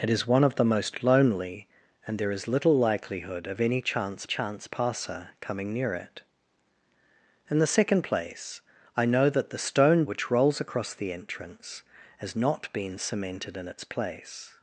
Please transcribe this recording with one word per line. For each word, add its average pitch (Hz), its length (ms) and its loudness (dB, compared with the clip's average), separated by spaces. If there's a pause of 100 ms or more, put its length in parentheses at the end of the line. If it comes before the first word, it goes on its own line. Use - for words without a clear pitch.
"It 110 80 0
is 110 160 2
one 123 180 6
of 135 120 4
the 120 100 4
most 110 380 0
lonely, 104 640 4 (400)
and 110 100 -4
there 101 140 0
is 98 160 -6
little 143 280 4
likelihood 95 720 0
of 98 160 -6
any 123 220 0
chance 98 440 -4
chance 104 400 -6
passer 92 640 -6 (100)
coming 101 320 -6
near 117 220 -4
it. - 280 -12 (1300)
In 151 120 2
the 156 80 4
second 196 340 4
place, - 580 -6 (380)
I 120 80 4
know 131 240 4
that 135 220 -2
the 110 80 -8
stone 156 480 6
which - 240 -6
rolls 135 300 4
across - 340 -4
the 95 180 -6
entrance - 720 -12 (360)
has 101 160 -8
not 127 380 0
been 95 240 -6
cemented 95 580 -6
in 90 140 -8
its - 160 -14
place. - 760 -8